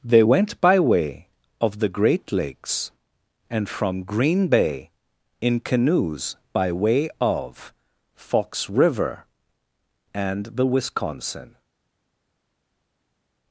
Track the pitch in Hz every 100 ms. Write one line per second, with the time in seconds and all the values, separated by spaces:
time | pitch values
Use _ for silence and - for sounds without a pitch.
0 | 120 117 110 143 208 - 175 196 147 92
1 | 76 73 - _ _ _ 113 104 104 95
2 | 110 175 - 98 73 65 - - - _
3 | _ _ _ _ _ 113 101 - 101 95
4 | 92 104 143 185 185 120 82 67 - _
5 | _ _ _ _ 120 120 - 123 131 175
6 | 87 73 - - _ 98 92 87 107 127
7 | 156 - 117 82 65 - - _ _ _
8 | _ _ - 117 104 - - 101 165 117
9 | 71 - - _ _ _ _ _ _ _
10 | _ 101 98 98 104 110 131 131 - -
11 | 90 69 - - 62 _ _ _ _ _
12 | _ _ _ _ _ _ _ _ _ _
13 | _ _ _ _ _